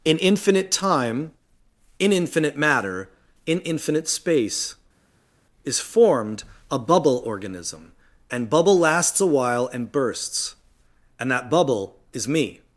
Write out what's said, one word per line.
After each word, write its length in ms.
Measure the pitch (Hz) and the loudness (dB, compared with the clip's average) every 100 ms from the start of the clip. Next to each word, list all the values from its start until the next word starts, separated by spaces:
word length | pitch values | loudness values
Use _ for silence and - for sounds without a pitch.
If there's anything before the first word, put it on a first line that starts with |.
"In 140 | 160 160 | 2 2
infinite 540 | 190 202 - 190 190 | 2 2 2 0 0
time, 600 | - 196 156 120 117 160 _ _ _ _ _ _ _ | -2 0 0 0 -4 -8 _ _ _ _ _ _ _
in 120 | 196 | 0
infinite 460 | 190 170 165 151 143 | 2 0 0 -2 0
matter, 520 | 151 131 101 92 95 _ _ _ | 2 2 0 -8 -12 _ _ _
in 140 | - 170 | -4 -4
infinite 460 | 170 160 - 151 165 | -2 -4 -2 -2 -2
space, 680 | - 180 156 104 - - - _ _ _ _ _ _ _ _ | -6 0 0 0 -4 -8 -12 _ _ _ _ _ _ _ _
is 160 | 143 - | -8 -6
formed 640 | - 226 226 135 107 107 - - _ | -2 4 4 4 -2 -10 -14 -20 _
a 80 | 135 | -6
bubble 440 | 113 180 147 123 | 2 4 4 0
organism, 680 | 117 101 98 92 85 80 82 _ _ _ _ | -4 -8 -10 -10 -12 -14 -20 _ _ _ _
and 200 | 123 117 | -8 0
bubble 280 | 156 170 190 | 4 6 4
lasts 420 | 160 165 170 - | 4 2 0 0
a 60 | 190 | 2
while 420 | 139 123 120 127 | 2 2 0 -2
and 200 | 127 117 | -6 -6
bursts, 640 | 143 123 - - - - - _ _ _ _ _ - | -2 -4 -4 -8 -8 -8 -12 _ _ _ _ _ -8
and 100 | 127 | -4
that 200 | 123 123 | -4 0
bubble 480 | 160 165 110 98 _ _ | 0 2 -2 -4 _ _
is 160 | 131 117 | -10 -2
Me." 340 | 160 113 - _ | -2 -2 -8 _